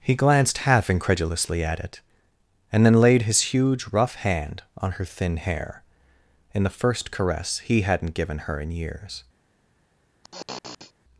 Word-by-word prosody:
He 130 - +1
glanced 140 -1 +4
half 130 -8 +3
incredulously 85 -2 -1
at 80 +2 -4
it, 95 -2 -13 0.7
and 110 +2 +5
then 115 0 +8
laid 120 +1 +6
his 110 -1 +4
huge, 130 -1 0
rough 125 - +1
hand 85 -6 -4
on 95 0 -5
her 95 +1 -7
thin 85 0 -5
hair 80 - -7 0.7
in 100 - -1
the 95 - 0
first 125 +5 -3
caress 90 -3 -3
he 115 -2 +1
hadn't 90 -4 -2
given 75 -2 -5
her 75 -1 -7
in 75 +3 -8
years. 85 -4 -10
95 Hz, 145 wpm, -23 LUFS, 85-115 Hz, 0.7 s, then